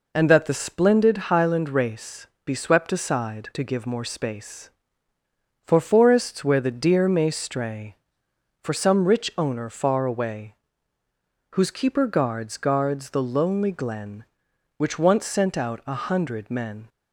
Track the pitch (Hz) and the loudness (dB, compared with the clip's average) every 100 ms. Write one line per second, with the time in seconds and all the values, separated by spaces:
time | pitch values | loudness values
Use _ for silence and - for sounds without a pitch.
0 | _ 156 160 156 - 139 - - 185 214 | _ 2 6 6 4 -6 -6 2 4 6
1 | 220 208 - 170 170 170 156 135 120 110 | 4 2 0 2 2 0 0 0 -2 -6
2 | - - - _ - 131 - 165 - 180 | -16 -18 -20 _ -8 -6 2 2 2 -6
3 | - 135 113 110 110 - 131 127 120 120 | -2 -2 -2 -8 -10 -8 -4 -4 -4 -6
4 | 117 - 117 107 - - - _ _ _ | -8 -6 -8 -8 -14 -20 -20 _ _ _
5 | _ _ _ _ _ _ - 165 - 214 | _ _ _ _ _ _ 2 2 4 6
6 | 240 247 - - 143 139 127 120 156 180 | 6 4 0 -6 0 0 0 0 2 2
7 | 190 180 156 151 - 131 113 107 107 - | 2 2 0 -2 -8 -6 -6 -8 -14 -18
8 | _ _ _ _ _ _ - 151 196 196 | _ _ _ _ _ _ -6 0 4 4
9 | 180 233 - - 151 120 117 - 139 131 | 4 2 0 -2 -2 -4 -10 -2 0 0
10 | 131 117 117 107 107 _ _ _ _ _ | -2 -2 -4 -6 -14 _ _ _ _ _
11 | _ _ _ _ _ - 185 - 262 277 | _ _ _ _ _ -2 -2 0 -2 0
12 | 262 165 127 113 113 - 143 139 139 143 | 0 2 0 -2 -10 -4 0 0 0 -4
13 | 135 139 127 131 175 196 202 175 123 110 | -4 -4 -2 0 0 0 -4 -4 -6 -6
14 | 104 104 - _ _ _ _ _ 151 - | -10 -14 -18 _ _ _ _ _ -4 2
15 | 170 208 - - 190 160 120 117 - 131 | 4 4 0 -2 -2 -2 -6 -6 -8 -10
16 | - 185 156 113 104 123 113 107 113 _ | -2 -2 -2 -6 -6 -6 -6 -10 -16 _
17 | _ | _